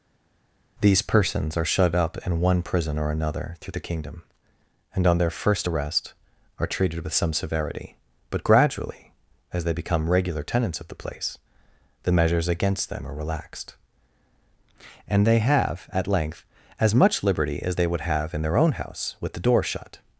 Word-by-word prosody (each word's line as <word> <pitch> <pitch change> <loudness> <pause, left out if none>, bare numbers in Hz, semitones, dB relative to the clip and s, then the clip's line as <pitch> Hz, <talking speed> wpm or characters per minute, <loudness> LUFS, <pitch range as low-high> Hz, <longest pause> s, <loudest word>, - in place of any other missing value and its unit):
These 100 -1 +6
persons 90 -8 +1
are 80 - 0
shut 90 +1 +3
up 85 -2 0
in 85 -2 -1
one 90 0 +3
prison 80 -4 -2
or 75 0 -1
another 80 +2 -4
through - - -11
the - - -7
kingdom; 80 -1 -7 0.7
and 90 -1 +2
on 85 0 +5
their 85 -1 +1
first 100 +3 0
arrest 75 -4 -1 0.5
are - - 0
treated 85 -3 -1
with 80 - -7
some 85 -2 +3
severity, 75 -1 -3 0.3
but - - -4
gradually, - - +3 0.4
as 90 -2 -2
they 85 - 0
become 80 0 -2
regular 90 -5 +1
tenants 120 -8 -1
of - - -16
the - - -14
place, - - -5 0.7
the 90 - +1
measures 85 0 +3
against 95 +3 0
them 65 - -7
are 75 - -8
relaxed; 75 0 -7 1.3
and 100 0 +3
they 115 0 +5
have, 125 - +1
at 95 +1 -1
length, 80 -5 -1 0.3
as 110 -1 +3
much 120 - +5
liberty 75 -7 0
as 90 0 -2
they 90 -1 +2
would 85 -3 -2
have 75 0 -2
in 75 - -2
their 80 +7 +1
own 160 -2 +5
house - - -6
with - - -4
the - - -8
door - - +5
shut. - - -6
85 Hz, 175 wpm, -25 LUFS, 80-95 Hz, 1.3 s, These